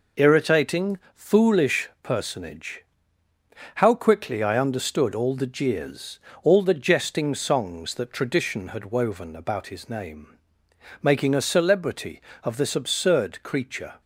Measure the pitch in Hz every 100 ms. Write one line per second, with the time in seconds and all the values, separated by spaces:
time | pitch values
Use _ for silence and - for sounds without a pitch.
0 | _ - 147 156 - 160 135 170 196 196
1 | _ _ - 208 226 196 135 - - _
2 | - 117 - - 85 76 - - _ _
3 | _ _ _ _ _ - - - 208 240
4 | - 208 - 113 104 113 139 127 - -
5 | 120 107 123 135 131 - 135 95 69 -
6 | - - - - 151 196 190 156 151 156
7 | - - 147 127 - 143 95 85 82 -
8 | 120 - 123 175 - 113 92 110 98 123
9 | 120 95 85 80 85 101 - 92 - 113
10 | 90 78 73 _ _ _ _ _ - -
11 | - 139 139 139 - 180 175 202 151 -
12 | 87 - - - - 117 135 151 127 -
13 | 185 160 95 - - 139 127 - 78 -